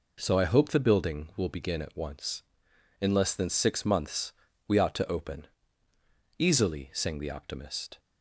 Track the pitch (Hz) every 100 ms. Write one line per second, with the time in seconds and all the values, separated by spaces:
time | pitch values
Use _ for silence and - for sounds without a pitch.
0 | _ - - 95 90 123 151 151 123 101
1 | 85 73 78 - 90 87 82 82 73 -
2 | 78 76 - - _ _ _ _ _ _
3 | 98 98 95 - 90 - 113 - 104 95
4 | 73 - - _ _ _ - 101 90 -
5 | - 85 - 73 - _ _ _ _ _
6 | _ _ _ _ 175 131 98 76 67 -
7 | 90 76 73 71 - 73 71 - - -
8 | _ _